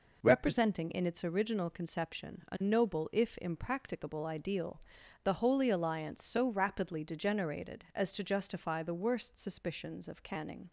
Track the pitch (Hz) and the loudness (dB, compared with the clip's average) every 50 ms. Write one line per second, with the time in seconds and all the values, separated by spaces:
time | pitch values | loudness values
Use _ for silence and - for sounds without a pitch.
0 | _ - - - - 220 247 - - 294 - - 226 220 185 - 165 165 - 185 | _ -20 -16 4 8 8 8 8 6 0 4 4 4 2 2 0 -4 -2 -2 0
1 | 180 175 170 - - 170 165 196 220 214 226 202 170 165 - - 170 160 - 170 | 0 0 0 -2 -4 0 0 0 0 0 0 0 0 -2 -4 -6 -6 -4 -2 -4
2 | 165 - - - - - - 175 - - - - 196 202 214 233 240 202 - 156 | -4 -4 -6 -10 -10 -10 -12 -14 -10 -8 -4 -2 2 4 6 4 4 4 2 -2
3 | 156 - - 202 233 - - - - 180 165 - - - 254 269 - - 190 - | -2 2 2 2 2 2 0 -6 -4 -4 -4 -4 -2 -4 -4 -4 -4 -8 -8 -6
4 | - 151 - 156 151 160 160 156 - 190 202 185 - - - - - - - - | -6 -6 -4 -4 -4 -4 -4 -4 -4 -2 -2 -2 -2 -4 -8 -12 -18 -20 -20 -20
5 | - - - _ _ 196 185 - 233 247 269 269 269 247 202 175 170 160 160 160 | -20 -20 -20 _ _ 0 2 4 4 4 4 6 4 4 4 4 2 0 0 0
6 | 156 151 - - - - - 233 254 254 214 196 190 202 - - 185 - 175 156 | -4 -6 -6 -6 -6 0 2 2 2 2 4 2 2 2 2 -2 -2 -2 -2 -6
7 | 151 - 165 156 - 202 208 208 185 156 147 - 87 - - - - - _ - | -4 -4 -6 0 0 0 2 2 0 0 -2 -4 -6 -8 -10 -12 -14 -10 _ -2
8 | 196 - - - 190 - 196 202 185 - - 170 - 170 160 160 165 165 170 175 | -2 0 0 -6 -2 0 0 0 0 -4 -6 -4 -2 -2 -2 -2 -2 -4 -4 0
9 | 196 233 247 220 - - - - - 190 - - - 175 156 - - 160 160 175 | 0 0 0 0 -2 -8 -8 -6 -6 -4 -4 -4 -4 -6 -6 -6 -8 -8 -8 -8
10 | 170 170 160 - _ - - 156 156 - - - 185 175 | -8 -10 -12 -12 _ -8 -6 -6 -6 -6 -10 -12 -14 -14